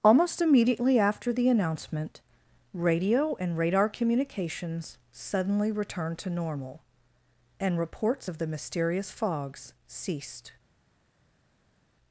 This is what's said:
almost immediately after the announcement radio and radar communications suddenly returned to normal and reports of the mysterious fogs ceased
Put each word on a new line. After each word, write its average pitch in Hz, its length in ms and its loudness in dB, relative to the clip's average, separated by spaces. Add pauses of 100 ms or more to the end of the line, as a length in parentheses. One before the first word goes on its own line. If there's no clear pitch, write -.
almost 269 380 6
immediately 254 560 4
after 208 340 2
the 240 160 2
announcement 160 720 -2 (520)
radio 190 680 2
and 175 160 -2
radar 175 320 4
communications 208 1080 -2 (140)
suddenly 202 600 -2
returned 180 480 -4
to - 120 -6
normal 147 500 -6 (800)
and 185 180 0
reports 214 500 -2
of 170 120 -6
the 160 100 -2
mysterious 170 640 -4
fogs 147 600 -6 (140)
ceased - 680 -8 (1600)